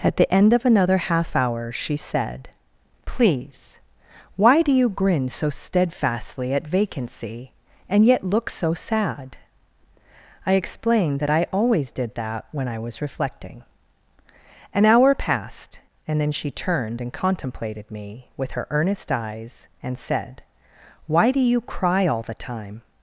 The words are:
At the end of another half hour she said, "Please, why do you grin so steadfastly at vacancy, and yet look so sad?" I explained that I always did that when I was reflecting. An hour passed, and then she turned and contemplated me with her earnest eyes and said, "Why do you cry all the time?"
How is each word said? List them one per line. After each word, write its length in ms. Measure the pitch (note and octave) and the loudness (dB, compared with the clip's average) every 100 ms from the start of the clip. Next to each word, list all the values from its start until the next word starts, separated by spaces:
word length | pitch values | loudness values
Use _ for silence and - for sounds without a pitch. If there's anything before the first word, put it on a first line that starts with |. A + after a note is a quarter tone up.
At 140 | F3 - | 0 2
the 140 | - | 2
end 180 | F#3+ G#3 | 6 6
of 120 | A#3+ | 4
another 320 | B3+ A3 F#3 F#3 | 4 4 4 2
half 380 | - E3+ E3+ | 0 -2 0
hour 360 | C#3 B2 A#2 A#2 | 0 0 -2 -6
she 240 | - - | -8 -4
said, 540 | D3 - C#3+ A#2 B2 - _ _ _ _ _ | -4 -2 -2 -4 -8 -14 _ _ _ _ _
"Please, 760 | - - A3+ C3 C3+ - - - _ _ _ - - | -6 2 4 2 -4 -14 -14 -16 _ _ _ -20 -14
why 280 | - G#3+ D4+ | 2 4 6
do 80 | D#4+ | 4
you 180 | C4 B3 | 4 2
grin 400 | F#3+ G3 D#3+ B2+ | 2 2 2 0
so 220 | - D3+ | -2 -2
steadfastly 1000 | - - F3+ F3+ - C3 A#2 - - B2+ | -2 0 2 0 0 -2 -2 -6 -4 -2
at 140 | C#3 D3+ | -2 0
vacancy, 840 | F#3 G#3 - B2 - G#2 A#2 C3 _ _ _ - | 0 0 -2 -6 -6 -8 -10 -14 _ _ _ 0
and 160 | G3+ | 4
yet 200 | A3 B3+ | 6 4
look 260 | F#3 G#3 - | 2 -2 -2
so 240 | - D#3+ | -2 -2
sad?" 640 | E3 - A3 F#3+ A#2 C3 - _ _ _ _ _ _ _ - - - | -2 -2 -2 -2 -4 -12 -18 _ _ _ _ _ _ _ -20 -20 -8
I 100 | - | 0
explained 680 | F#3+ - - A3+ A#3 D#3+ C#3 | 0 0 -2 2 2 2 0
that 100 | C#3+ | 2
I 180 | D#3 E3+ | 2 2
always 400 | F#3+ A#3+ G3 C3+ | 0 2 2 0
did 240 | - A#2 | -4 -4
that 300 | - A2 A2+ - | -4 -6 -6 -6
when 180 | D3 B2+ | -6 -4
I 100 | A2+ | -4
was 220 | A#2 - | -6 -6
reflecting. 640 | D3 - C#3 - - B2 - _ _ _ _ _ _ _ - - - | -8 -4 -6 -6 -16 -16 -20 _ _ _ _ _ _ _ -20 -20 -6
An 120 | G#3 | 2
hour 300 | G#3+ A#3 C4+ | 6 8 6
passed, 680 | C4+ - B2 - - - - _ _ - | 4 0 -2 -2 -10 -12 -16 _ _ -4
and 140 | D3+ | 0
then 100 | D3+ | 0
she 180 | D3 D3 | -2 -6
turned 520 | - - D#3+ A2 A#2 | -6 -2 -2 -2 -4
and 100 | A#2+ | -8
contemplated 800 | - F#3+ F#3 C3+ - A2 G#2+ G#2 | -2 -2 -2 -4 -6 -8 -8 -10
me 380 | G#2+ G#2 A2+ - - | -10 -10 -14 -16 -8
with 140 | C3+ | -6
her 160 | - - | -4 -2
earnest 400 | D3 E3+ G3 - | 0 0 -2 -2
eyes 560 | B2 A2 A2 A#2 - - _ | -2 -2 -8 -12 -14 -18 _
and 160 | C3 B2+ | -8 -6
said, 440 | - C3 G2 C3 _ _ _ _ - _ - | -2 -2 -4 -16 _ _ _ _ -20 _ 0
"Why 260 | D#3+ A3+ | 2 4
do 80 | C4+ | 4
you 180 | B3 A#3+ | 2 2
cry 480 | - - F3 F#3+ F3+ | -2 -2 0 2 2
all 160 | A#2 | 0
the 120 | A2+ | -4
time?" 480 | A2+ - A#2 G2+ A2 _ _ | -10 -8 -8 -8 -14 _ _